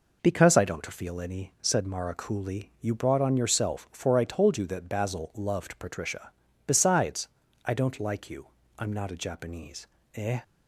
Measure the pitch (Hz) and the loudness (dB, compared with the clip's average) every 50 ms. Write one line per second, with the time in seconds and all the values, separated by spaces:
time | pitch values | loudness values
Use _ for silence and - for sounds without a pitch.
0 | _ _ _ _ - 175 170 - 165 175 - - 101 - 85 78 - - - - | _ _ _ _ 2 2 6 8 8 10 10 8 4 4 -4 -8 -10 -14 -12 -10
1 | 95 87 87 87 87 90 92 95 95 - _ _ - - - 113 95 95 95 92 | -10 -8 -6 -6 -8 -6 -6 -8 -10 -12 _ _ -2 0 0 0 0 -2 -6 -4
2 | 90 87 85 - - - 110 101 95 95 95 104 - _ _ _ - 113 113 110 | -4 -6 -6 -8 -6 -4 -4 -4 -4 -6 -6 -8 -10 _ _ _ -4 -4 -2 0
3 | - 127 135 139 139 131 135 127 120 110 - - 110 87 73 - - _ - - | 2 2 2 2 2 2 2 0 2 0 2 0 0 -2 -2 -6 -10 _ -20 -2
4 | - 135 127 123 117 - - - 196 214 - 104 98 - 95 90 85 87 104 101 | 2 4 4 4 4 2 2 4 4 4 4 2 -4 -4 -6 -10 -6 -4 -2 -2
5 | 101 98 95 85 80 - _ 107 101 101 101 95 - - - _ - 90 - - | 0 -2 -2 -6 -8 -8 _ -6 -4 -4 -4 -4 -6 -10 -14 _ -12 -10 -8 -8
6 | 85 - - - - - _ _ _ _ _ _ _ - 139 - - 185 185 165 | -6 -6 -8 -10 -14 -18 _ _ _ _ _ _ _ 0 2 4 4 6 4 4
7 | 110 76 - - - _ _ _ _ _ _ _ _ - 120 110 131 131 127 - | 2 0 -4 -8 -10 _ _ _ _ _ _ _ _ -4 0 0 0 0 -2 -4
8 | 104 104 104 101 - - - 69 67 _ _ _ _ _ _ - 113 104 104 104 | -4 -4 -4 -6 -8 -12 -14 -14 -14 _ _ _ _ _ _ -8 -6 -4 -4 -4
9 | 101 98 92 82 - 95 82 - - 82 87 85 80 - - - - _ _ _ | -4 -6 -6 -6 -6 -8 -8 -8 -10 -10 -10 -10 -12 -14 -16 -16 -18 _ _ _
10 | _ _ _ 113 104 110 123 120 - _ _ _ _ | _ _ _ -6 -4 -4 -4 -4 -6 _ _ _ _